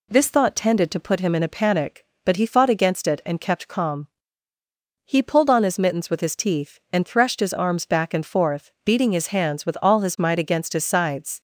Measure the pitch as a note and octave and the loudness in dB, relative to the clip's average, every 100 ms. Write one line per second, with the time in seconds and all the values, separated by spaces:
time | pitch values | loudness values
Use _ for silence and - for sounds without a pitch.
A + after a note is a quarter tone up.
0 | _ A#3 D4 C#4+ A#3+ - A3 A3+ E3+ E3+ | _ 0 2 2 0 0 0 2 0 -2
1 | - F#3+ F3+ E3 E3 - G#3+ F#3 C#3+ - | -4 -2 0 0 -2 -2 0 0 -4 -10
2 | _ _ - F3+ A3 B3 C4 G#3+ F#3 F3+ | _ _ -2 0 2 4 4 2 0 0
3 | - D3 - E3+ - F3 - - E3 D3 | -2 -2 -4 -6 -2 -4 -4 -4 -4 -4
4 | D3 _ _ _ _ _ _ _ _ _ | -10 _ _ _ _ _ _ _ _ _
5 | _ C4+ C4 D4 D#4 B3 G3 F#3 F#3 E3+ | _ 0 2 2 4 4 2 0 0 0
6 | - E3 D#3+ - G#3+ D#3 D3 - _ F3+ | -4 -4 -2 -2 -2 -2 -4 -14 _ -4
7 | F3+ A#3+ B3 - F#3+ - F3+ F3 - D#3+ | 0 2 0 0 -4 -2 -2 -2 0 -2
8 | E3 E3 - F#3+ E3 C#3+ _ _ - A#3+ | 0 -4 -2 0 0 -2 _ _ 0 2
9 | B3+ F3+ - G3+ E3 D3 - - F#3+ G#3+ | 2 0 -2 -2 -2 -2 -6 0 2 2
10 | F#3+ - E3 E3+ D#3 E3 - D#3+ - F#3 | 0 -2 0 0 0 -2 -2 -4 0 -2
11 | E3 C#3 - - | -2 -6 -10 -12